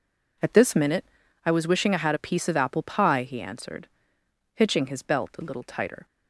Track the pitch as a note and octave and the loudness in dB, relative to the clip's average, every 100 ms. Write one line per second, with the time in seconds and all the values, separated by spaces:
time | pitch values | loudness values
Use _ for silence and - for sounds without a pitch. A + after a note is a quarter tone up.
0 | _ _ _ _ D#3 G#3 B3 - D3 E3 | _ _ _ _ 4 6 6 4 2 -2
1 | _ _ _ _ E3 E3 D#3+ F3+ G#3 F3+ | _ _ _ _ 0 0 2 0 2 0
2 | D#3 D3+ - F3+ - D#3 C3 D#3+ - - | 0 -2 -2 -2 0 0 0 -2 -4 2
3 | F#3+ C#3 B2+ B2 F#2 - - - - _ | 2 2 -2 -8 -10 -12 -12 -14 -16 _
4 | _ _ _ _ _ - A3 F3 C3 C3+ | _ _ _ _ _ -2 0 0 -4 -8
5 | - C#3+ G#2 - E3 B2 - - F#2+ - | -4 -2 -2 -10 -10 -12 -10 -6 -6 -8
6 | - _ | -20 _